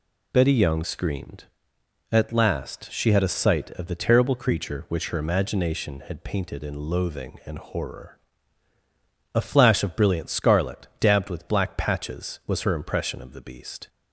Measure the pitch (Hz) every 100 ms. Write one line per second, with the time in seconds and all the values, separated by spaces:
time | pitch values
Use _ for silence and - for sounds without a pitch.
0 | _ _ _ 127 131 131 87 80 85 -
1 | 82 71 - - - _ _ _ _ _
2 | _ 113 110 117 110 73 67 - - -
3 | 117 101 92 - 110 82 - - 85 87
4 | - 120 123 123 - 82 - 71 - 82
5 | - 80 76 92 98 101 85 78 - 67
6 | - 82 - 101 87 71 73 71 76 87
7 | 90 73 64 - - 76 - 87 69 -
8 | - _ _ _ _ _ _ _ _ _
9 | _ _ _ 113 - 143 120 104 95 -
10 | 104 85 78 - 123 101 67 64 - _
11 | 107 104 95 85 - 104 92 - - 92
12 | - 67 - - - 95 104 80 - 90
13 | - - 64 67 64 64 - - - _
14 | _